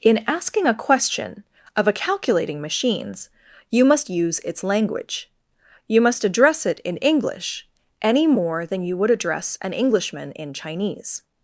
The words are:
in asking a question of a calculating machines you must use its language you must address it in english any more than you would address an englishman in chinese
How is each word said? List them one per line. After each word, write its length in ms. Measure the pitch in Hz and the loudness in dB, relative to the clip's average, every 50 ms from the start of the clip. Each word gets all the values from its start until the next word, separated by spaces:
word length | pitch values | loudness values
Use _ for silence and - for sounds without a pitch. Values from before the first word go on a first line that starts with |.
in 220 | - 220 226 214 - | 6 4 4 4 0
asking 420 | - 302 359 - - - 427 370 | -4 -4 -4 -4 -4 -2 0 0
a 80 | 269 220 | 0 0
question 680 | 220 - - 269 - - - - - 123 92 - 202 - _ _ _ _ - _ | -2 2 2 2 2 2 -4 -4 -6 -8 -10 -12 -16 -20 _ _ _ _ -6 _
of 100 | 214 202 | 0 0
a 60 | 208 | 0
calculating 680 | 202 - - - 392 392 - - 208 165 165 - 147 147 | 0 0 -2 -4 -4 -2 0 0 0 0 0 -2 -6 -8
machines 680 | 147 156 - - - 247 208 - - 202 190 - - _ _ _ _ _ - - _ _ | -8 -6 -6 -2 0 0 -2 -2 -6 -10 -10 -12 -12 _ _ _ _ _ -20 -20 _ _
you 140 | - 240 254 | 2 4 6
must 240 | 269 294 285 - - | 6 4 4 2 -2
use 320 | 180 170 170 170 160 - | -2 -2 0 0 -2 -4
its 240 | - - 170 - - | -6 -4 -4 -4 -2
language 680 | 190 196 214 220 - - - - - - - - _ _ _ _ _ _ _ _ _ _ _ _ - | 0 0 0 0 0 -2 -6 -8 -8 -10 -12 -12 _ _ _ _ _ _ _ _ _ _ _ _ 2
you 120 | 220 226 | 4 4
must 240 | 233 240 247 - - | 4 4 2 2 0
address 400 | 196 180 226 254 302 311 - - | 0 4 4 4 4 4 2 -2
it 160 | 196 160 - _ | -2 -2 -2 _
in 100 | 180 180 - | -6 -6 0
english 720 | - 285 320 285 - - - - - - - - - _ _ _ _ _ _ _ | 2 4 4 4 2 0 -4 -6 -10 -10 -10 -12 -16 _ _ _ _ _ _ _
any 260 | - 220 240 285 320 | 0 2 4 4 4
more 380 | 320 269 220 175 165 160 165 170 | 4 4 4 2 0 -2 -4 -4
than 180 | 165 190 185 | -4 -4 -4
you 140 | 180 180 180 | -2 -2 0
would 140 | 180 202 220 | 0 2 2
address 480 | 240 190 - 170 156 151 - - - - | 2 2 2 -4 -4 -2 -4 -6 -8 -6
an 140 | - 190 - | -6 -6 -2
englishman 580 | - 247 269 226 185 170 - - 143 143 143 | 0 2 2 2 2 0 -4 -10 -10 -12 -12
in 220 | - - 156 143 135 | -12 -12 -12 -12 -12
chinese 680 | - - 156 160 175 202 196 - - - - - - _ _ _ _ | -10 -10 -8 -6 -4 -4 -4 -4 -6 -8 -8 -8 -8 _ _ _ _